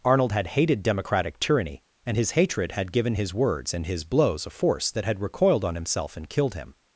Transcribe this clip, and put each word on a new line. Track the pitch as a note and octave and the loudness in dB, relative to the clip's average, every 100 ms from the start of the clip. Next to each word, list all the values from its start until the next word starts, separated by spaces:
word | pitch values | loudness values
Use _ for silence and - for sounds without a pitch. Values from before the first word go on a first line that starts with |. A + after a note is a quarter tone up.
Arnold | B2+ C3+ B2+ | 4 4 4
had | G#2 F#2 | 0 0
hated | C#3 D#3+ A#2 | 2 2 2
democratic | A2 G2 - G2 E2+ - | 2 0 2 0 0 -4
tyranny, | - D3 E2 C#2+ _ _ - | 2 2 2 -8 _ _ -2
and | A2 | 0
his | A2+ | 0
hatred | - F#3 - F2 | 2 2 0 -2
had | - F#2+ | -4 -2
given | A#2+ A#2 | 0 0
his | A2 G2 | -2 -2
words | G2 B2+ D2+ B1+ | 0 0 0 -4
and | F2 E2 | -6 -4
his | F2 | -6
blows | D#2 C3+ C3+ D#2 | 0 2 2 0
a | - | -8
force | - F3 G#2+ - | -2 0 0 -4
that | A2+ | -4
had | G2+ G2 | -4 -4
recoiled | G2 - G3 C3 | -6 2 2 2
on | F#2 | 0
himself | E2+ E2+ F#2+ D2+ - | -4 -4 -6 -6 -10
and | D#2+ | -6
killed | - C#3 | -2 -2
him. | F2 B1+ - _ | -4 -14 -20 _